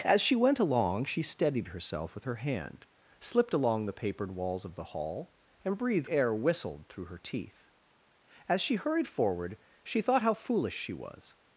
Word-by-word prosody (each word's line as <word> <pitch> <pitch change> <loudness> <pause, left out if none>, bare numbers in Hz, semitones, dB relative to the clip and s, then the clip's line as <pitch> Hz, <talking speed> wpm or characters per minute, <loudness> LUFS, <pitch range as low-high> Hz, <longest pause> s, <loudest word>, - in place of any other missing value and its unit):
As 200 +1 +7
she 265 - +6
went 255 +3 +5
along 120 - +3
she 165 - -1
steadied 145 - +1
herself - - -4
with - - -11
her 125 -2 -3
hand, 130 +2 -5 0.3
slipped 240 -2 +2
along 115 -8 +2
the 100 - -4
papered 100 -1 -5
walls 90 0 -4
of - - -11
the - - -9
hall - - -7 0.3
and 195 +1 -1
breathed 210 - 0
air 125 -6 +3
whistled 110 - -1
through 90 -3 -11
her 85 -1 -13
teeth. 90 - -8 0.8
As 180 +2 +3
she 235 +5 +2
hurried 310 +5 0
forward 90 +1 -1 0.2
she 225 - 0
thought 255 +2 +4
how 225 -1 +4
foolish 225 - -1
she 475 0 -5
was. - - -13
145 Hz, 180 wpm, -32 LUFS, -, 0.8 s, As